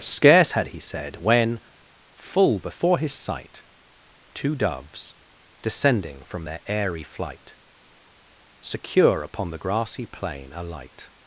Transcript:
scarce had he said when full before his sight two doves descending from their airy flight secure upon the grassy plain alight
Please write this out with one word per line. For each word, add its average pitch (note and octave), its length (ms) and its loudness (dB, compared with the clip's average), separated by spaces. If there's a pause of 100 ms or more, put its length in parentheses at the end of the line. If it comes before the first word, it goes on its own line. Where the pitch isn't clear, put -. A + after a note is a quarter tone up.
scarce D#3+ 500 6
had - 180 -2
he E2 100 -12
said D2 420 -8
when A#2 380 4 (560)
full D#3 440 2
before E3+ 380 0
his C#3+ 160 -4
sight - 500 -8 (720)
two D3 220 -2
doves D2+ 600 -4 (460)
descending G2 640 0
from E2+ 220 -10
their D#2+ 240 -8
airy G2 360 -4
flight - 520 -10 (1040)
secure B2 600 2
upon F2 280 -6
the E2+ 60 -8
grassy A2 480 -4
plain C#2 500 -10
alight E2 560 -12 (160)